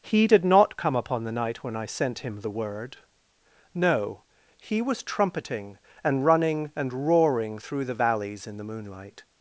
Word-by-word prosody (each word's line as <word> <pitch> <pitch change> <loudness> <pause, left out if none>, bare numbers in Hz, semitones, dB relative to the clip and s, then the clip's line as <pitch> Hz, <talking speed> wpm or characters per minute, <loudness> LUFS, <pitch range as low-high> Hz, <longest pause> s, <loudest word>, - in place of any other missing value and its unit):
"He 220 0 +4
did 215 -4 +7
not 190 +3 +6
come 155 -5 -1
upon 120 -1 -2
the 115 - -6
night 115 0 -4
when 120 -4 -6
I 110 0 -5
sent 120 +3 -3
him 105 -5 -9
the 110 - -5
word. 110 +3 -7 0.8
No, 175 - 0 0.3
he 215 +1 -3
was 260 0 -2
trumpeting 160 - -3 0.3
and 135 -3 +1
running 160 -2 +3
and 135 -1 -4
roaring 130 -11 +3
through 135 +6 -6
the 125 -1 -5
valleys 105 -3 -1
in 105 -1 -11
the 105 - -10
moonlight. 100 -3 -13
125 Hz, 170 wpm, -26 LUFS, 110-160 Hz, 0.8 s, did